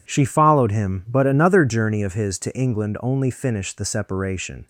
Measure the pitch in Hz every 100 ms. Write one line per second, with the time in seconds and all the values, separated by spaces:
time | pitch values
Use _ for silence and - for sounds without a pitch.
0 | - - 135 - 156 147 120 107 98 95
1 | 113 131 139 139 175 190 135 113 110 107
2 | 101 101 101 92 - - 131 107 104 101
3 | 120 135 131 - 131 107 92 - 98 110
4 | 101 95 95 95 - 64